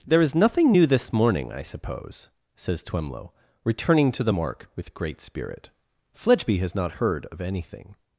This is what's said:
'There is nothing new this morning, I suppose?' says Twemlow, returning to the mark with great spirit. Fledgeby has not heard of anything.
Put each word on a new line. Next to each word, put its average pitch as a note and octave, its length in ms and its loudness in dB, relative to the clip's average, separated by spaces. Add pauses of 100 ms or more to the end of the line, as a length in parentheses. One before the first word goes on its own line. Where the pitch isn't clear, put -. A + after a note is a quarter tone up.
'There D#3+ 160 4
is D3+ 120 2
nothing A#3 400 4
new F3+ 160 6
this C3 260 0
morning, G2+ 380 2
I C2 120 -10
suppose?' - 680 -10 (260)
says - 280 -4
Twemlow, C#2 500 -8 (320)
returning C#3+ 480 2
to - 100 -6
the G#2+ 100 2
mark E2 460 -4
with - 180 -12
great D2+ 280 -8
spirit. G1+ 480 -10 (440)
Fledgeby G#3 440 2
has F2+ 180 -2
not F2+ 180 -2
heard F2+ 340 -2
of D#2+ 120 -16
anything. F2+ 560 -8 (240)